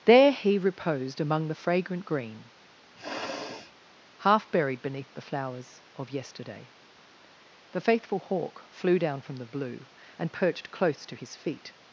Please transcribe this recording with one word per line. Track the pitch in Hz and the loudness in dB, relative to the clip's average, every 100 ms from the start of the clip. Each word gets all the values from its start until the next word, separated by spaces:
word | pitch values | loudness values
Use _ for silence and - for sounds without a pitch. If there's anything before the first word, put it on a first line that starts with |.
There | - 247 277 | 10 10 10
he | 254 202 202 | 6 2 2
reposed | 190 - 175 143 131 - | 0 -2 -2 -2 -4 -4
among | 151 156 156 | 0 0 0
the | |
fragrant | 156 - 175 180 180 | -4 0 0 0 -8
green, | - 151 113 110 117 - - - - - - - - - - - - - - - - - | -4 -6 -6 -14 -20 -20 -20 -20 -20 -16 -10 -8 -8 -8 -10 -14 -18 -20 -20 -20 -20 -2
half | 196 214 - | 4 4 4
buried | 180 139 127 | 0 0 -2
beneath | 139 135 135 | -6 -8 -10
the | - | -16
flowers | - 143 135 127 127 - - - | -6 -4 -4 -8 -14 -20 -20 -12
of | 123 | -8
yesterday. | 139 123 - 123 101 131 - - - - - - - - - - | -8 -10 -14 -14 -14 -18 -20 -20 -20 -20 -20 -20 -20 -20 -20 -10
The | 185 | -2
faithful | 196 226 - 190 | 2 2 0 -6
hawk | - 185 - - - | -2 -4 -4 -10 -20
flew | - 180 180 | -2 2 2
down | 165 139 | 2 -4
from | - 131 | -10 -12
the | 117 | -8
blue | 143 131 117 131 - - - | -8 -8 -10 -16 -20 -20 -8
and | 170 | -8
perched | - 180 - - | 0 0 0 -12
close | - 175 139 - | 0 0 0 -10
to | |
his | 123 131 - | -14 -14 -8
feet. | - 131 - - - | -8 -8 -14 -20 -20